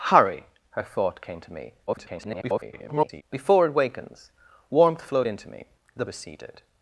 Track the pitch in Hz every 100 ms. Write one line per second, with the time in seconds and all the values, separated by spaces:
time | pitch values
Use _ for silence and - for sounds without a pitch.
0 | - 180 98 73 - _ _ - 107 -
1 | 95 - - 85 - 80 58 _ - -
2 | - 95 104 - 123 123 - - - 151
3 | 156 - _ 135 - 196 165 143 131 -
4 | - - - _ _ _ _ 143 165 156
5 | - 135 120 101 - 53 - _ _ -
6 | 95 - - 76 - - _ _